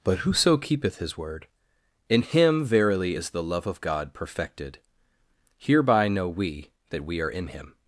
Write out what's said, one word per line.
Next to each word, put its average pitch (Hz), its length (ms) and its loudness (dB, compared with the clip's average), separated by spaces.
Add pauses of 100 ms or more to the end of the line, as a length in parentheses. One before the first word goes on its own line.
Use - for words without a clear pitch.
But 92 160 0
whoso 175 380 2
keepeth 143 400 -4
his 82 200 -8
word, 80 300 -12 (600)
in 117 140 2
him 160 420 4
verily 104 500 2
is - 180 -6
the 85 120 -4
love 87 240 -4
of 92 140 -6
God 76 320 -4
perfected: - 640 -8 (800)
hereby 127 500 4
know 95 220 0
we 82 420 -4 (200)
that 71 140 -6
we 82 160 -4
are 80 100 -2
in 90 180 -8
him. - 260 -16 (120)